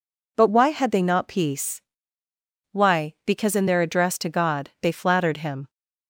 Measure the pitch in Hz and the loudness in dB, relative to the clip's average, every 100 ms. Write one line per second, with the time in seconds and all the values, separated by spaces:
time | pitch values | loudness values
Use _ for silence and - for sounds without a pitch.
0 | _ _ _ - 220 220 277 302 262 202 | _ _ _ 2 4 6 2 2 -2 0
1 | 180 180 - 196 151 139 - - _ _ | 2 0 -2 -2 -2 -4 -8 -10 _ _
2 | _ _ _ _ _ _ _ 190 202 165 | _ _ _ _ _ _ _ 2 2 2
3 | 151 _ - 202 214 202 190 175 170 180 | -2 _ -4 0 0 0 0 0 0 0
4 | 180 - 170 175 165 147 139 _ 175 165 | 0 -2 -4 -2 -2 -2 -8 _ -4 -2
5 | 185 185 175 151 156 135 139 _ _ _ | 0 0 0 -2 -6 -8 -12 _ _ _